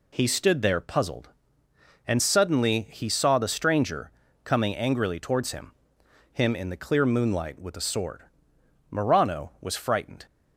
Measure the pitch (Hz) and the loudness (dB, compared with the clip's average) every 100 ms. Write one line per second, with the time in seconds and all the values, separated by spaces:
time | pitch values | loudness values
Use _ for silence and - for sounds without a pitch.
0 | _ - 123 - 196 165 104 87 - 151 | _ -2 0 2 2 2 2 0 0 -2
1 | 92 60 - _ _ _ _ _ _ _ | -2 -6 -16 _ _ _ _ _ _ _
2 | - 120 - 202 196 143 117 110 104 - | -2 0 2 4 4 4 2 2 -2 -8
3 | 113 - 143 135 110 - 165 160 113 76 | -4 0 2 2 0 0 2 2 0 -4
4 | - _ _ _ - 127 107 90 123 123 | -12 _ _ _ -2 0 0 -2 -2 0
5 | 101 85 - 127 123 - - _ _ _ | -2 -4 -2 -4 -4 -10 -14 _ _ _
6 | _ _ _ - 117 98 92 87 - 147 | _ _ _ 0 0 0 -4 -8 -2 2
7 | 135 120 120 92 80 - 90 82 - 110 | 2 2 2 0 -4 -10 -12 -8 -6 -4
8 | 87 - - _ _ _ _ _ _ 101 | -6 -10 -20 _ _ _ _ _ _ -4
9 | 104 180 135 78 78 _ - - - 110 | 4 4 4 -2 -8 _ -8 -6 0 -2
10 | - 98 - _ _ | -2 -18 -20 _ _